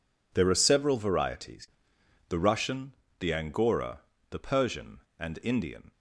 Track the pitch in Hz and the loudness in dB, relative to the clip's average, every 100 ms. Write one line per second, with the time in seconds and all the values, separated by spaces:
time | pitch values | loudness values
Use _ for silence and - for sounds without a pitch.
0 | _ _ _ - 92 90 - 143 143 131 | _ _ _ 2 4 4 4 4 4 0
1 | 104 85 67 62 - 55 - _ _ _ | 0 0 0 -4 -14 -18 -20 _ _ _
2 | _ _ _ 87 98 110 - 131 135 - | _ _ _ 2 2 2 -4 -6 -8 -18
3 | _ _ 87 80 78 92 113 87 60 60 | _ _ -2 -2 -2 0 2 2 -2 -10
4 | _ _ _ - - 135 123 - 78 - | _ _ _ -12 -2 0 0 -4 -14 -20
5 | _ _ 82 80 110 123 80 53 76 _ | _ _ -10 -6 -2 -2 -2 -10 -20 _